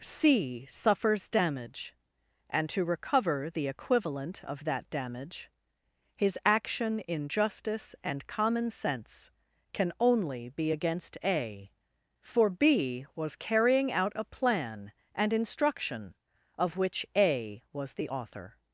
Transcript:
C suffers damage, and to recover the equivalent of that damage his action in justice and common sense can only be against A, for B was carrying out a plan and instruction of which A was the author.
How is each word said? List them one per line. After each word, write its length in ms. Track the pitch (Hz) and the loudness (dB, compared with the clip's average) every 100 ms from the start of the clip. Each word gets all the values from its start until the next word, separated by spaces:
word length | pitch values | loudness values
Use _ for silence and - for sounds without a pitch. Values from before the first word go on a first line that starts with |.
C 600 | - - 302 262 135 120 135 | -4 2 4 4 2 -6 -10
suffers 600 | - 220 202 220 214 - | 0 2 4 2 0 0
damage, 640 | 214 175 135 120 - - _ _ _ _ _ _ | 2 2 -2 -8 -12 -14 _ _ _ _ _ _
and 180 | 156 156 | -2 0
to 140 | 202 | -2
recover 680 | 170 170 - 277 190 143 147 | 0 -2 2 2 4 -2 -2
the 160 | 170 139 | -2 -4
equivalent 760 | - - 247 165 139 143 196 | -6 0 0 0 -6 -6 -8
of 220 | - 139 | -8 -6
that 240 | 151 135 - | -2 -4 -4
damage 640 | 151 127 123 151 - - _ _ _ _ _ _ _ | -6 -4 -8 -10 -12 -14 _ _ _ _ _ _ _
his 220 | 202 - | 0 4
action 560 | 208 220 - - 226 220 | 2 2 0 -2 -2 -2
in 280 | - 160 147 | -4 -4 -2
justice 680 | - 208 - - 214 - - | 0 0 -2 -6 -6 -8 -8
and 240 | - 139 - | -6 -6 -6
common 440 | - 214 233 233 | 0 0 2 -2
sense 600 | - 156 127 - - - _ _ _ _ | -2 -2 -4 -8 -12 -12 _ _ _ _
can 180 | - 180 - | -2 -2 4
only 500 | 247 240 165 123 120 | 4 4 2 -4 -6
be 220 | 151 156 | -2 0
against 480 | 156 165 170 - - | 2 0 -2 -6 -4
A, 480 | 185 170 117 101 98 _ _ _ _ _ | 0 0 -2 -8 -14 _ _ _ _ _
for 280 | - 240 214 | -2 4 4
B 560 | 180 302 254 135 123 139 | 6 4 4 2 -4 -8
was 200 | - 156 | -6 -4
carrying 560 | - - 220 240 262 269 | -4 0 2 4 4 2
out 220 | 180 190 | 0 0
a 100 | - | -2
plan 680 | 214 - 254 202 120 107 101 _ _ | -10 0 2 2 -2 -8 -12 _ _
and 180 | - 214 | -2 0
instruction 840 | 220 226 - 294 - - 117 98 - _ _ _ - | 2 -2 0 0 0 -6 -6 -10 -16 _ _ _ -4
of 200 | 175 170 | -2 0
which 280 | 185 - - | -2 -2 -2
A 480 | 196 190 131 110 104 _ | 2 4 2 -4 -12 _
was 240 | 143 139 | -8 -8
the 140 | - 156 | -6 -4
author. 500 | 135 110 104 92 _ _ | -6 -8 -12 -14 _ _